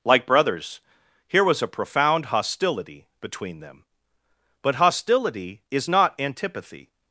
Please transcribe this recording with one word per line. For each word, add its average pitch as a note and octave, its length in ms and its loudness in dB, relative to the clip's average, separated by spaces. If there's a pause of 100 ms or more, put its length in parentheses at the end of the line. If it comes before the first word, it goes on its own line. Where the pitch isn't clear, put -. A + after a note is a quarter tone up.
Like B2 220 4
brothers, B2+ 560 0 (460)
here F#3+ 160 2
was E3+ 180 2
a A#2+ 60 -2
profound D3 600 0
hostility G#2 800 -4 (120)
between E2+ 420 -12
them. C2+ 240 -20 (800)
But C3+ 140 -2
hostility E3 920 0
is C#3 200 -4
not F#3 300 2
antipathy. C3+ 720 -8 (200)